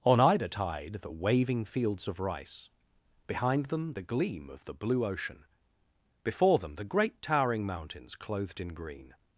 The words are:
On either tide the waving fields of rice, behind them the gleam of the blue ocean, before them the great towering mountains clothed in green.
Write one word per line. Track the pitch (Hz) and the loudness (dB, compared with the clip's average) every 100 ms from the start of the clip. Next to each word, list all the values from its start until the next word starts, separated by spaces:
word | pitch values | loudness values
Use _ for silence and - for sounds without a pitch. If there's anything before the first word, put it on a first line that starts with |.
On | 123 123 | 8 8
either | 139 202 98 | 8 6 0
tide | - 90 76 78 101 | -2 -4 -4 -6 -8
the | - | -8
waving | 78 95 127 127 120 | 0 4 4 4 -2
fields | 107 131 113 101 - | -2 0 0 0 -4
of | 87 | -2
rice, | 95 80 69 - - _ _ _ _ _ - | -4 -4 -8 -14 -16 _ _ _ _ _ -6
behind | 104 123 139 | 0 2 2
them | 135 160 160 | 0 -4 -4
the | 101 | -8
gleam | 90 117 190 85 69 | -4 -2 -2 -4 -10
of | 67 | -12
the | - | -12
blue | 71 107 127 | -6 0 2
ocean, | 107 92 - - _ _ _ _ _ _ _ _ | 2 -2 -6 -10 _ _ _ _ _ _ _ _
before | - - 190 156 | -6 2 4 4
them | 76 | 0
the | 73 | -8
great | 104 190 220 _ | -2 0 0 _
towering | - 151 127 113 | 0 2 2 0
mountains | 101 87 78 - 64 | -2 -4 -8 -12 -14
clothed | - - 101 98 - | -14 -6 -4 -4 -6
in | 87 | -8
green. | 85 80 69 65 - _ | -6 -10 -10 -16 -20 _